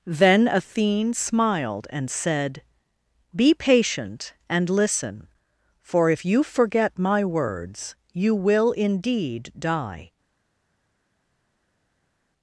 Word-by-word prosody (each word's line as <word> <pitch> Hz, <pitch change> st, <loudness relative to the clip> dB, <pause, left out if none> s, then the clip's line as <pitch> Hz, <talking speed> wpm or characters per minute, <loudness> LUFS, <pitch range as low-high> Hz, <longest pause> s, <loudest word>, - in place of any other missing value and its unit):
Then 190 Hz, +6 st, +5 dB
Athene 210 Hz, +2 st, -1 dB
smiled 200 Hz, -, -1 dB
and 135 Hz, -2 st, -6 dB
said: 145 Hz, -3 st, -3 dB, 0.7 s
"Be 270 Hz, -, +6 dB
patient, 225 Hz, -, 0 dB, 0.2 s
and 175 Hz, +1 st, 0 dB
listen; 180 Hz, -, -1 dB, 0.5 s
for 170 Hz, -2 st, +1 dB
if 160 Hz, +4 st, -1 dB
you 215 Hz, +10 st, +2 dB
forget 230 Hz, -8 st, 0 dB
my 200 Hz, +2 st, +1 dB
words, 105 Hz, -, -6 dB, 0.2 s
you 210 Hz, +5 st, +1 dB
will 210 Hz, +4 st, +2 dB
indeed 200 Hz, -, -3 dB
die. 115 Hz, -, -5 dB
185 Hz, 90 wpm, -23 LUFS, 145-215 Hz, 0.7 s, Be